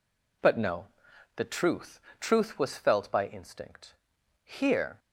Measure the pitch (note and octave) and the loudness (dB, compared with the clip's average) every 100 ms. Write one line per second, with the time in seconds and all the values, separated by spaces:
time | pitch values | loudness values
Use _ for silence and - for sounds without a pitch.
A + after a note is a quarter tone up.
0 | _ _ _ _ D#3+ A#2 G#2 E2+ F#2+ _ | _ _ _ _ 2 4 -2 -4 -10 _
1 | - - - - A#2 - E3+ G2+ - - | -20 -20 -18 -8 -8 0 0 0 -8 -20
2 | - - - A3+ G#3+ - C#3 - - G#2 | -20 -12 2 2 2 -2 -4 0 2 2
3 | - G#2 G2+ G2+ E2+ - - - - _ | 2 -2 -2 -8 -16 -16 -16 -16 -20 _
4 | _ _ _ _ _ - C#4 B2 D2 - | _ _ _ _ _ -2 0 2 -2 -8
5 | _ | _